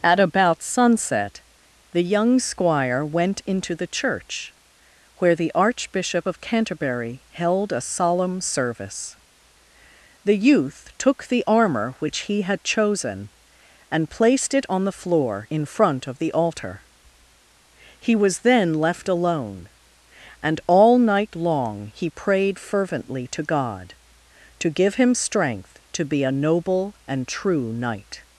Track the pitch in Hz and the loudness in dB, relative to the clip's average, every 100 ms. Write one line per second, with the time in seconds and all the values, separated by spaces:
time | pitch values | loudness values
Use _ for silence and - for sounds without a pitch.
0 | 170 185 185 190 180 165 - - 240 226 | 4 4 4 4 2 2 -2 2 4 4
1 | - 110 101 - _ _ _ _ _ 175 | 0 -2 -4 -10 _ _ _ _ _ -2
2 | 175 208 226 254 - - 180 147 131 123 | 0 2 4 2 0 0 2 2 0 -2
3 | 151 165 180 196 - 190 - 170 180 - | -2 0 0 -2 -4 -4 -4 -8 -6 -4
4 | 262 110 - - - _ _ _ _ _ | -4 -4 -8 -12 -12 _ _ _ _ _
5 | _ _ 175 170 165 - 202 - - 190 | _ _ 2 2 0 2 0 0 -8 -6
6 | 175 175 190 - - 226 226 160 139 123 | -4 -4 -4 -8 -4 -2 -2 -4 -4 -4
7 | 117 127 _ - 175 190 202 127 - - | -6 -10 _ -4 0 0 0 -4 -6 -2
8 | 175 175 185 185 - - 123 113 98 - | 0 2 -2 -4 -4 -2 -4 -6 -12 -12
9 | - - _ _ _ _ _ _ - - | -14 -18 _ _ _ _ _ _ -20 -20
10 | _ _ 190 208 240 262 135 - - - | _ _ 0 4 6 4 2 -6 -20 0
11 | 269 277 - 247 - 220 220 120 113 131 | 0 0 -2 -2 2 4 4 2 -4 -4
12 | 151 - - 208 185 196 - - 208 202 | -6 -6 -4 -4 -2 -4 -2 0 0 0
13 | 123 95 104 _ _ _ _ _ _ 156 | -4 -8 -12 _ _ _ _ _ _ -2
14 | 156 - 226 262 - 277 - 190 196 - | -2 2 2 4 2 -2 0 -2 -2 -4
15 | 175 170 123 98 107 156 147 - 202 131 | 0 0 0 -4 -6 -6 -4 2 2 2
16 | - 123 165 156 165 - 95 90 _ _ | -6 -6 -2 0 0 -4 -12 -12 _ _
17 | _ _ _ _ _ _ _ _ - - | _ _ _ _ _ _ _ _ -20 -6
18 | - 226 202 175 233 247 175 156 160 175 | 0 2 2 2 4 4 4 2 0 -2
19 | - 175 175 165 110 95 85 _ _ _ | -2 0 0 0 -4 -10 -16 _ _ _
20 | _ - - - 151 156 - 180 220 247 | _ -20 -20 -6 -4 -2 2 6 6 6
21 | 226 202 214 165 170 151 117 104 101 - | 4 2 -2 -4 -2 0 -2 -6 -12 -6
22 | 165 - - 196 196 190 - 202 190 220 | -6 -4 0 0 0 -4 -4 -2 -2 -4
23 | - 131 123 - 151 156 123 95 90 - | -6 -8 -6 -8 -2 -2 -2 -6 -14 -20
24 | _ _ _ _ - _ 170 151 196 196 | _ _ _ _ -20 _ -4 2 2 4
25 | 247 247 - 214 151 104 - - _ - | 2 2 -2 0 -2 -4 -12 -20 _ -6
26 | 147 147 131 135 151 170 170 185 196 - | -2 0 0 0 2 0 0 -2 -2 -10
27 | - 135 127 - 202 165 117 117 120 104 | -8 -6 -6 -6 -2 -2 -2 -4 -4 -6
28 | - - - | -10 -20 -20